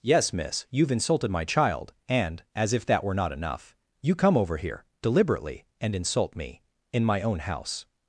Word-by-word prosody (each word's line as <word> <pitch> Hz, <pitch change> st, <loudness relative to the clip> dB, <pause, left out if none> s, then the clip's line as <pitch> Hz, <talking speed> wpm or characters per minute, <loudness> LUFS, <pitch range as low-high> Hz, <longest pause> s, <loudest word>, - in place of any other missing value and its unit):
"Yes, -, -, +5 dB
miss, -, -, -3 dB
you've 150 Hz, +2 st, +3 dB
insulted 140 Hz, +7 st, +2 dB
my 85 Hz, -4 st, -2 dB
child, 80 Hz, -, +1 dB, 0.2 s
and, 100 Hz, -10 st, 0 dB
as 110 Hz, +2 st, +1 dB
if 120 Hz, -3 st, 0 dB
that -, -, +3 dB
were 100 Hz, -1 st, -2 dB
not 95 Hz, -4 st, 0 dB
enough, -, -, -7 dB, 0.3 s
you 175 Hz, +8 st, +2 dB
come 195 Hz, 0 st, +5 dB
over 85 Hz, -, +2 dB
here, -, -, -8 dB, 0.2 s
deliberately, -, -, +1 dB
and 110 Hz, -2 st, -2 dB
insult 90 Hz, -2 st, 0 dB
me, 60 Hz, -, -11 dB, 0.3 s
in 120 Hz, -2 st, +2 dB
my 100 Hz, -3 st, +2 dB
own 110 Hz, -6 st, -1 dB
house!" 75 Hz, -, -5 dB
105 Hz, 185 wpm, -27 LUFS, 90-125 Hz, 0.3 s, Yes